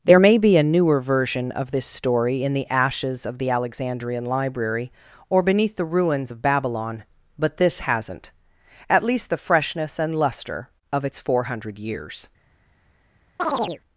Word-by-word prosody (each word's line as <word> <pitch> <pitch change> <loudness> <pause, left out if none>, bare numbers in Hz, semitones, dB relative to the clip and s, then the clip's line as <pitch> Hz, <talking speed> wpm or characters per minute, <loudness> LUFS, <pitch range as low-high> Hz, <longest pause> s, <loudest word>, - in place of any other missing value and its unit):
There 180 +1 +10
may 200 +5 +8
be 215 -4 +5
a 155 - +7
newer 155 -2 +4
version 130 -1 -1
of 135 -1 -6
this 135 -2 -1
story 125 +1 0
in 140 0 -1
the 135 -1 -3
ashes 130 0 0
of 125 - -7
the 130 0 -3
Alexandrian 120 0 -3
library 125 -2 -3 0.4
or 185 0 +4
beneath 205 +3 +2
the 180 - -3
ruins 160 -6 0
of 120 -2 -6
Babylon, 115 -6 -1 0.3
but 155 0 -2
this 180 -2 +5
hasn't 115 -4 -3 0.6
at - - +5
least 240 0 +2
the - - -1
freshness 160 -2 +1
and 160 0 -2
luster 145 -6 -3 0.2
of 140 0 -1
its 140 - -4
four 125 -2 0
hundred 110 -4 -8
years. 110 +1 -5
135 Hz, 155 wpm, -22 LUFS, 125-160 Hz, 0.6 s, There